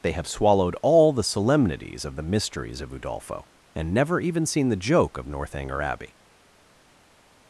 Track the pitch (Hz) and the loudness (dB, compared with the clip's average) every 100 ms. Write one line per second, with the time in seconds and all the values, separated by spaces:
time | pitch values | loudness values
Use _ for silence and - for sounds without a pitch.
0 | 87 78 76 - 107 98 90 87 131 165 | -2 -4 -6 0 4 4 2 0 4 6
1 | 156 131 95 104 107 151 107 69 50 - | 6 4 -2 0 2 4 2 0 -10 -10
2 | 71 67 78 104 - - 57 64 64 65 | -10 -8 -2 -2 -2 -8 -10 -10 -12 -10
3 | 69 53 - - - _ _ 82 80 101 | -8 -10 -10 -12 -12 _ _ -6 0 0
4 | 143 175 175 170 160 156 131 101 98 165 | 2 0 0 -2 0 2 2 0 2 4
5 | 80 - 62 71 71 71 67 69 71 60 | 2 -2 -8 -8 -6 -6 -6 -4 -4 -6
6 | - _ _ _ _ _ _ _ _ _ | -10 _ _ _ _ _ _ _ _ _
7 | _ _ _ _ | _ _ _ _